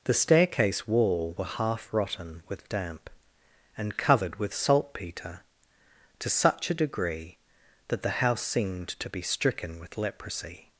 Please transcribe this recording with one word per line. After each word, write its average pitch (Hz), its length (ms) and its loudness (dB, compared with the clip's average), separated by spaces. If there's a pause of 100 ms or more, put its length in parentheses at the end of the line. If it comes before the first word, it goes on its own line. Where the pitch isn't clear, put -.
The 127 100 2
staircase 160 720 4
wall 92 500 2
were - 80 -4
half 113 480 -4
rotten 85 560 -2
with - 200 -8
damp 90 400 -6 (680)
and 107 200 -4
covered 98 400 4
with 104 180 -4
saltpetre - 920 0 (760)
to - 100 -4
such - 400 4
a 175 40 0
degree 85 640 -2 (500)
that - 140 -2
the - 200 -2
house 123 200 2
seemed 92 480 -2
to - 200 -8
be 92 120 -6
stricken 82 580 -2
with - 180 -12
leprosy. - 800 -6